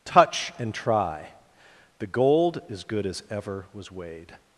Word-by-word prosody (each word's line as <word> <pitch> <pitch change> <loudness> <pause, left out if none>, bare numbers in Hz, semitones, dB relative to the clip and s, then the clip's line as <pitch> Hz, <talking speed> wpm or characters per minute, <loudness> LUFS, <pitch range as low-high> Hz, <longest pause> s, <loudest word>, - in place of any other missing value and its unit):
"Touch - - +6
and 115 -3 -5
try; - - -1 0.7
the 110 - -7
gold 145 - +3
is 100 -5 -10
good 105 +2 -4
as 95 -1 -6
ever 100 -2 -8
was 100 -3 -15
weighed." 85 -2 -15
100 Hz, 145 wpm, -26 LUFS, 95-115 Hz, 0.7 s, Touch